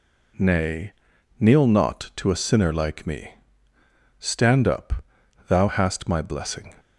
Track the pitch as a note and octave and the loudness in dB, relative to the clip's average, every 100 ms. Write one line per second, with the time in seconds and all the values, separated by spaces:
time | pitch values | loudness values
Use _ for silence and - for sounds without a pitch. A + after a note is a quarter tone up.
0 | _ _ _ - F#2+ E2+ D#2+ D#2+ G2+ _ | _ _ _ -2 0 2 -2 -6 -10 _
1 | _ _ _ _ G#2+ B2 C3 G#2 B1+ - | _ _ _ _ 4 6 6 4 2 -4
2 | - - G2 F2+ - A#2 F2 D#2+ D#2 - | -16 -4 -2 -2 0 2 2 0 -4 -6
3 | F2+ C#2 - - _ _ _ _ _ _ | -10 -10 -12 -20 _ _ _ _ _ _
4 | _ _ - - A#2+ C3+ G#2 C#2 - - | _ _ -10 0 2 4 2 -2 -4 -8
5 | - _ _ _ _ F#2 G2+ - F#2 - | -8 _ _ _ _ 2 2 0 -2 -2
6 | - E2 - C#2+ - - - - _ | -4 -4 -4 -8 -8 -12 -16 -20 _